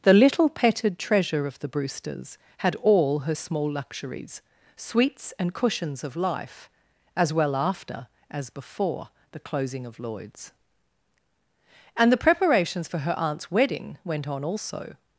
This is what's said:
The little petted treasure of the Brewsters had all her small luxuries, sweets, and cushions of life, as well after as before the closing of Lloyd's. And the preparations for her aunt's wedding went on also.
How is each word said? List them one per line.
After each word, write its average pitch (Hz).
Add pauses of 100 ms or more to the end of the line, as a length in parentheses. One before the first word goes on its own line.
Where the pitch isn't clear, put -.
The 190
little 269
petted 226
treasure 170
of 139
the 147
Brewsters 139 (200)
had 175
all 151
her 151
small 151
luxuries, - (340)
sweets, -
and 175
cushions 160
of 127
life, 165 (460)
as 160
well 151
after 135 (220)
as 143
before 143 (220)
the 151
closing 135
of 117
Lloyd's. 110 (1400)
And 233
the 247
preparations 247
for 165
her 156
aunt's 151
wedding 190
went 151
on 139
also. - (240)